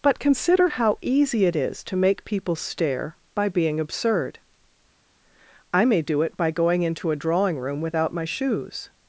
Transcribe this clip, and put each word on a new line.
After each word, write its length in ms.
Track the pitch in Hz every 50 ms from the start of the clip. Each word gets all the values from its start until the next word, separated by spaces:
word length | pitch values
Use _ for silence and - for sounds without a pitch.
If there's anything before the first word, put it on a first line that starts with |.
But 160 | - 285 269
consider 520 | - - 285 269 - - - 359 370 359 339
how 280 | - - 233 220 - -
easy 440 | - 240 262 285 294 - - 220 196
it 100 | 175 165
is 280 | 156 135 - - - -
to 120 | - 190
make 300 | 185 185 190 196 - _
people 300 | - 214 196 - 185 170
stare 600 | - - - - - 170 147 131 127 123 156 - _ _ _ _
by 140 | 208 208 208
being 300 | 180 185 165 160 151 156
absurd. 600 | 156 151 - - - 226 220 175 135 127 - - _ _ _ _ _ _ _ _ _ _ _ _ _ _ _ _ _ _ _ _ _ - - - _ _
I 120 | - 180 220
may 160 | 262 226 170
do 200 | 147 - 151 143
it 160 | 160 - -
by 140 | - 175 160
going 320 | 160 - 165 170 175 180
into 280 | 175 165 165 - - 165
a 60 | 156
drawing 400 | 147 151 160 165 180 202 190 160
room 240 | 135 123 135 143 147
without 320 | 160 160 - 160 160 -
my 120 | - 170 165
shoes. 680 | 160 - - 262 269 226 151 - - - - - - _ _ _